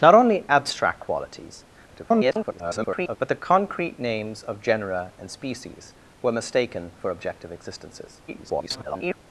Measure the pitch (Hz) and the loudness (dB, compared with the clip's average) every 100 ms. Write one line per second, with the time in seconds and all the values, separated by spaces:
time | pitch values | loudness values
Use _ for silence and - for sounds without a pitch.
0 | 151 214 247 190 - 143 139 - 95 - | 10 10 8 4 4 2 2 0 0 0
1 | - 76 69 - - - - - - - | -4 -4 -4 -14 -18 -20 -20 -20 -20 -20
2 | - 226 254 220 214 - 170 - - 95 | 0 4 4 0 -6 -6 -6 -4 -4 -4
3 | 180 - 135 - - 185 202 - 170 - | -4 -4 -2 -2 4 2 4 -4 -4 -4
4 | 120 110 107 107 - 104 117 110 101 90 | -4 -4 -4 -8 -10 -4 0 0 0 -4
5 | 92 - 95 - 135 120 85 - - - | -6 -12 -16 -12 -10 -10 -12 -16 -20 -20
6 | - - 123 113 - 127 120 98 87 - | -20 -2 0 0 0 0 0 -6 -10 -6
7 | 101 87 92 - 85 85 - - 80 - | -6 -4 -6 -8 -14 -14 -14 -16 -18 -18
8 | - - - - - - - - - 95 | -18 -18 -16 -16 -4 -4 -4 -10 -8 -6
9 | 180 - - | -4 -6 -10